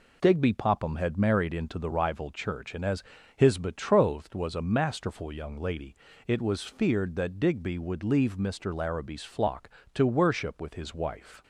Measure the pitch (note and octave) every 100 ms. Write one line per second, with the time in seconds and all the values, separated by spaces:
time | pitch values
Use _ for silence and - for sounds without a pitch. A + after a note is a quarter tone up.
0 | _ _ F3+ F3 C3+ G#2+ G#2+ G#2 D#2+ D#2+
1 | F2 E2 G#2 G#2+ E2+ E2 D#2+ F2+ D#2+ E2
2 | E2 D#2+ D2+ - - E2 - - F#2 F#2+
3 | - - - - C3+ F2+ F2 - - G#3
4 | G#2+ D2 - F#2 E2+ E2 E2+ A#2+ D#3 -
5 | F#2 - D#2 D2+ D2 D2 F2 D#2+ C#2 -
6 | - - - A#2+ A2+ G2 - - G#3 G#2+
7 | F#2 E2+ F2+ F#2+ D#3+ C3 F2+ F2 E2 F2+
8 | G2+ C#3+ B2+ F#2+ G2 - F#2+ D#2+ E2 E2
9 | C#2+ D2 - - F2 C2 - - _ -
10 | C3 B2 F3 - D2+ - D#2 - D#2 D#2+
11 | D#2 - - -